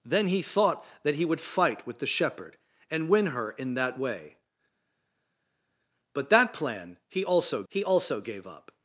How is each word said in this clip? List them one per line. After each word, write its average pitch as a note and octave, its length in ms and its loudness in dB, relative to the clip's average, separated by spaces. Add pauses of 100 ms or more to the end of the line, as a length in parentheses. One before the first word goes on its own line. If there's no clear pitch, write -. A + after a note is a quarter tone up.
Then F#3 240 2
he F#3 140 2
thought F#3 440 2 (180)
that D3 120 0
he E3 100 0
would D#3+ 160 0
fight D3+ 440 0
with A#2+ 140 -10
the C#3 60 -4
shepherd, A2+ 520 -4 (320)
and D#3+ 200 -4
win G#3 180 4
her A#2+ 240 -4
in C3 240 -6
that B2+ 240 -2
way. G#2+ 400 -6 (1800)
But C#3 160 -4
that A#3 240 6
plan F#2+ 440 -6 (120)
he F#3+ 160 -2
also D#3+ 440 2
he G3 160 -4
also D#3+ 360 0
gave G2+ 260 -10
up. E2 260 -18 (140)